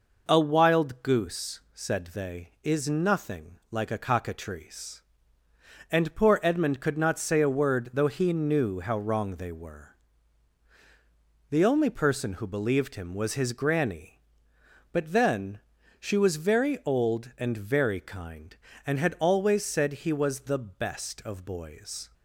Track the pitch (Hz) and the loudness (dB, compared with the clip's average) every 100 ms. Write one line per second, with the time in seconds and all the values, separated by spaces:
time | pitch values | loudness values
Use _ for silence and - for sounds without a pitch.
0 | _ _ - 160 151 156 165 165 147 127 | _ _ 2 4 4 6 6 6 2 -4
1 | - 127 87 - - - _ - - 101 | 2 2 2 -8 -10 -12 _ -14 -4 -4
2 | 87 104 92 87 87 _ 151 156 139 151 | -4 -8 -8 -10 -14 _ -4 -2 -2 -2
3 | 185 196 - 87 78 90 _ 113 107 107 | 0 0 -2 -12 -12 -20 _ -6 -4 -4
4 | - 120 - 92 - 87 - - - - | 0 0 0 -8 -10 -10 -12 -16 -16 -16
5 | _ _ _ _ _ _ - - - 165 | _ _ _ _ _ _ -20 -20 -2 0
6 | 160 - 214 202 170 175 151 135 165 147 | 0 4 4 6 4 2 0 0 -2 2
7 | 160 160 - 160 147 135 143 127 123 131 | 0 0 0 2 2 2 2 2 0 0
8 | 147 131 180 165 151 151 113 92 92 110 | 0 2 0 2 2 2 2 -2 -4 -4
9 | 104 110 101 90 90 80 82 76 73 _ | 0 0 -2 -6 -10 -10 -14 -18 -20 _
10 | _ _ _ _ _ _ _ _ _ _ | _ _ _ _ _ _ _ _ _ _
11 | _ _ _ _ _ 147 202 294 285 - | _ _ _ _ _ 2 4 4 2 2
12 | 147 131 113 87 107 104 107 135 131 - | 0 2 -4 -6 -6 -2 2 2 0 -8
13 | 87 95 110 139 123 117 143 165 131 82 | -8 -4 -4 -2 -4 -2 0 0 -2 -4
14 | - _ _ _ _ _ _ - _ 170 | -16 _ _ _ _ _ _ -20 _ -4
15 | 156 202 240 107 98 107 _ _ _ _ | 0 2 2 2 -4 -10 _ _ _ _
16 | - 202 196 156 170 226 277 277 - 131 | -2 4 4 2 2 2 2 -2 0 2
17 | 117 117 123 - 123 110 101 143 127 95 | 2 0 -4 -6 -4 -4 0 2 2 0
18 | - 95 85 80 80 - - - - 139 | -6 -12 -12 -14 -18 -20 -20 -12 -4 -2
19 | 170 - 160 190 202 208 - - 147 139 | -2 0 2 2 2 0 0 0 0 -2
20 | 165 147 143 131 - 139 107 - 107 - | -4 0 0 -2 -4 -6 -6 -8 -8 -6
21 | - - 110 95 92 87 80 76 - - | -12 -10 -10 -10 -8 -8 -10 -14 -14 -14
22 | - _ | -14 _